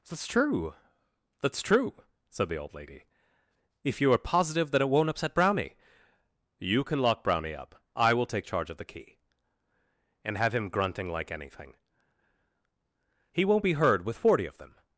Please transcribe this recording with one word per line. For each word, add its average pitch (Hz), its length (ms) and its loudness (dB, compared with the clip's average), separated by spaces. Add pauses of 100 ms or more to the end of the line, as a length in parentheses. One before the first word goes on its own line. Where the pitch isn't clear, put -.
"That's - 180 -10
true 233 460 -2 (680)
that's - 200 -4
true," 226 320 2 (340)
said 92 220 -4
the 82 80 -4
old 73 160 -10
lady. 73 320 -16 (800)
"If 135 180 -2
you 139 120 6
are 117 40 4
positive 160 540 0
that 139 100 2
it 135 80 0
won't 156 200 2
upset - 260 -6
Brownie" 175 420 0 (840)
"You 104 240 0
can 143 180 -2
lock 117 220 2
Brownie 80 300 0
up; 67 220 -14 (200)
I 117 200 4
will 120 100 0
take 107 200 -4
charge 85 260 -4
of 82 60 -12
the - 140 -14
key." - 280 -18 (1040)
"And 104 160 -6
have 113 160 0
him 107 140 -2
grunting 95 420 -2
like 82 180 -6
anything." 73 460 -12 (1600)
"He 185 140 0
won't 208 200 2
be 185 100 2
heard 123 320 2
with 113 120 -4
forty 160 280 4
of 71 120 -12
them." 65 200 -20 (220)